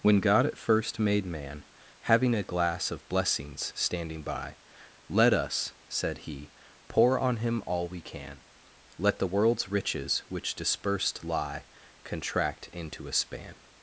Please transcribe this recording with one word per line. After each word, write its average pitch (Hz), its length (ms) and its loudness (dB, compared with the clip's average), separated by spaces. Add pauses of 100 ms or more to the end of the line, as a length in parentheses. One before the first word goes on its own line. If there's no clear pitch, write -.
When 104 180 6
God 123 280 6
at - 100 -4
first - 420 0
made 104 260 2
man, 76 400 -8 (400)
Having 117 280 4
a 104 100 0
glass 87 460 0
of 80 180 -8
blessings 78 680 -2
standing 80 480 -4
by, 71 320 -6 (540)
Let 110 240 6
us - 400 -2 (160)
(said 80 300 -4
he) 73 340 -10 (340)
pour 123 320 4
on 123 180 0
him 117 280 -2
all 87 240 -2
we 90 120 -8
can: 71 380 -12 (580)
Let 101 220 2
the 98 80 0
world's 107 400 2
riches, 90 600 -2
which - 260 -4
dispersed - 680 -4
lie, 73 400 -4 (400)
Contract 78 680 -4
into 78 360 -8
a 69 60 -6
span. - 420 -6 (280)